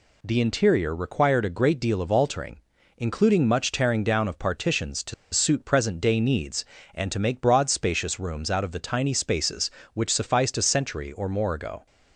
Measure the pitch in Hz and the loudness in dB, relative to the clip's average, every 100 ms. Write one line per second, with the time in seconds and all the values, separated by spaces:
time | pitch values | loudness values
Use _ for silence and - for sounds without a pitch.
0 | _ _ 104 117 117 - 208 135 78 82 | _ _ -2 2 2 4 4 4 2 -2
1 | 87 - 143 131 104 90 131 147 117 101 | -4 2 2 4 0 2 2 2 0 0
2 | 87 110 143 85 69 - _ _ _ _ | 2 2 2 -4 -10 -14 _ _ _ _
3 | 117 - 214 202 120 123 - - 123 113 | -6 2 4 6 4 2 0 0 2 2
4 | 107 110 107 - 98 87 175 - 73 67 | 2 0 0 -2 -4 -2 -2 -2 -4 -8
5 | - - _ - - 143 - 135 113 85 | -10 -14 _ -2 0 0 2 0 2 0
6 | 117 113 120 120 69 - - - - - | 0 2 2 0 -2 -8 -12 -20 -16 -6
7 | 98 101 107 123 123 127 143 - 95 85 | -4 -2 -2 0 4 4 2 0 0 0
8 | 87 - 90 78 80 95 98 85 - 123 | -4 -6 -6 -4 -2 -2 -2 -6 -4 -2
9 | 139 80 - 87 - - - - - 107 | -2 -2 -2 -2 -2 -4 -8 -8 -10 -4
10 | 113 - - 123 131 - - 139 139 80 | -2 -2 0 2 2 0 0 0 -2 -8
11 | 73 73 98 98 107 82 62 - _ _ | -8 -6 -4 -2 -2 -4 -8 -10 _ _
12 | _ | _